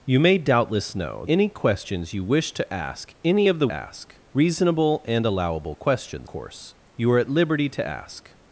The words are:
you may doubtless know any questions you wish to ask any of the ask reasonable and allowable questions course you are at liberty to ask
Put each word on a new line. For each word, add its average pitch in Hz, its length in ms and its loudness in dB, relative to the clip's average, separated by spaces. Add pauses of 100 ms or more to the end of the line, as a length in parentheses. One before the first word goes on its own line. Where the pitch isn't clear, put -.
you 131 160 2
may 185 200 6
doubtless 120 560 0
know 67 320 -6
any 190 240 2
questions 95 640 -2
you 98 100 -4
wish 139 280 0
to - 220 -6
ask 76 420 -8 (100)
any 196 240 4
of 175 140 2
the 139 100 2
ask - 480 -12 (160)
reasonable 160 720 2
and 117 160 0
allowable 85 520 -2
questions 80 540 -4
course - 480 -14 (220)
you 117 160 0
are 120 80 6
at 120 100 -2
liberty 151 380 2
to - 180 -6
ask - 480 -14 (160)